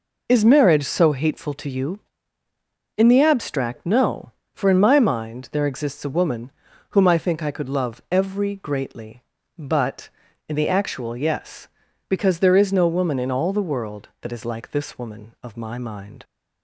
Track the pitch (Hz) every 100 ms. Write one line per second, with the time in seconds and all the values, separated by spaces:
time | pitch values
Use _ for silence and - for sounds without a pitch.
0 | _ _ - 240 214 294 214 151 139 -
1 | 160 135 156 - - 135 143 131 135 202
2 | _ _ _ _ _ _ _ _ _ -
3 | 233 247 302 262 - 143 120 - 165 233
4 | 185 110 - _ _ - 196 185 208 285
5 | 208 117 113 120 131 151 147 127 147 -
6 | 143 151 175 117 123 _ _ _ _ 202
7 | 185 170 - 160 151 139 131 139 123 113
8 | _ 185 190 196 202 196 - 139 135 117
9 | 110 120 _ _ _ - 139 156 131 -
10 | - _ _ _ - 151 147 185 208 -
11 | 117 120 151 131 - - - _ _ _
12 | _ 190 196 170 185 185 202 190 170 170
13 | 175 135 127 127 165 196 185 135 107 104
14 | - _ 143 120 120 113 - 147 - -
15 | 120 107 107 _ 120 104 110 120 120 104
16 | 101 98 - _ _ _